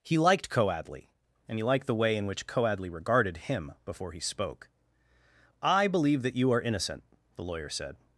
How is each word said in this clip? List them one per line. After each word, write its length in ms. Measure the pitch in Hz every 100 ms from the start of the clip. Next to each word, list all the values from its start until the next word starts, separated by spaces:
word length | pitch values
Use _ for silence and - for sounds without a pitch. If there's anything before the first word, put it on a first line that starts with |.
He 140 | - 160
liked 320 | 170 196 -
Coadley, 600 | 127 101 82 73 67 _ _ _ _ -
and 100 | 110
he 40 |
liked 240 | 113 135 -
the 80 |
way 220 | 110 113 107
in 100 | 101
which 200 | 98 -
Coadley 420 | - 117 98 92
regarded 600 | 85 85 123 98 82 -
him 240 | 123 73 -
before 280 | - 85 90
he 80 | 80
spoke. 480 | - - 92 64 - _ _ _ _ _ _ _ _ _
"I 280 | 147 190 202
believe 340 | 180 147 143
that 140 | 123 123
you 160 | 127
are 80 | 120
innocent," 420 | 120 104 - 71 _ _ _
the 80 | -
lawyer 260 | 90 82 73
said. 280 | - 71 - _